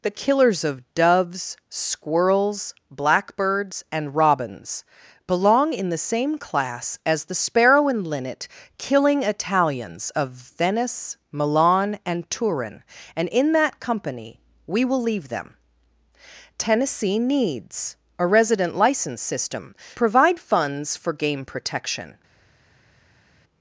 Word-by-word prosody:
The 210 Hz, -, -2 dB
killers 250 Hz, -, +3 dB
of 130 Hz, -5 st, -5 dB
doves, 175 Hz, +2 st, +2 dB
squirrels, 190 Hz, +5 st, 0 dB, 0.2 s
blackbirds 190 Hz, +7 st, 0 dB
and 150 Hz, -2 st, -5 dB
robins 140 Hz, -10 st, +1 dB, 0.4 s
belong 210 Hz, -, +4 dB
in 195 Hz, -8 st, -3 dB
the 165 Hz, -, -2 dB
same 245 Hz, -, -2 dB
class 135 Hz, -, -4 dB
as 160 Hz, -1 st, +1 dB
the 185 Hz, -, -8 dB
sparrow 255 Hz, -, +6 dB
and 215 Hz, -10 st, -2 dB
linnet 130 Hz, -4 st, -7 dB, 0.3 s
killing 280 Hz, 0 st, +3 dB
Italians 155 Hz, -, -1 dB
of 145 Hz, -4 st, -2 dB
Venice, 185 Hz, -, -3 dB
Milan 170 Hz, +8 st, +2 dB
and 175 Hz, -1 st, -4 dB
Turin, 150 Hz, -, -3 dB, 0.3 s
and 165 Hz, +3 st, -2 dB
in 260 Hz, -, +2 dB
that 310 Hz, -3 st, +3 dB
company 145 Hz, -, -6 dB, 0.3 s
we 215 Hz, +9 st, +1 dB
will 260 Hz, 0 st, 0 dB
leave 210 Hz, -10 st, -3 dB
them. 115 Hz, -, -9 dB, 1.0 s
Tennessee 220 Hz, -3 st, 0 dB
needs: 235 Hz, -, -2 dB, 0.2 s
A 175 Hz, -, +2 dB
resident 215 Hz, -3 st, +4 dB
license 225 Hz, +9 st, +1 dB
system -, -, -5 dB, 0.2 s
provide 260 Hz, -, +4 dB
funds 145 Hz, -, -1 dB
for 170 Hz, -, -4 dB
game 145 Hz, -3 st, -3 dB
protection. -, -, -6 dB
185 Hz, 110 wpm, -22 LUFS, 150-230 Hz, 1.0 s, sparrow